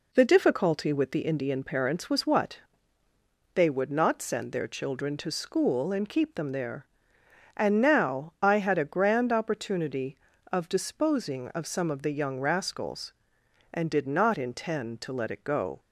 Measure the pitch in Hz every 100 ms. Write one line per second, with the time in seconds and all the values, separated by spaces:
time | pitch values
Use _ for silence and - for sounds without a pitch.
0 | _ - 254 370 330 - 185 156 156 143
1 | 135 156 156 156 139 135 - 131 131 175
2 | - 277 - 285 - - _ _ _ _
3 | _ _ _ _ _ - 170 131 131 143
4 | 180 302 - 123 120 123 113 - 139 127
5 | 143 147 165 - - 320 269 127 151 196
6 | 208 320 311 - 147 135 120 131 - _
7 | _ _ _ - - - 208 208 269 294
8 | 147 131 156 _ 196 208 196 180 147 180
9 | 196 226 247 226 220 214 - 185 156 135
10 | 131 - _ _ - 185 165 190 - -
11 | 311 285 180 131 123 165 156 - 170 139
12 | 151 143 139 131 139 175 185 - 85 -
13 | - _ _ _ _ _ _ 170 165 151
14 | 135 151 226 190 127 123 - 156 113 117
15 | - 131 110 - - 143 90 69 _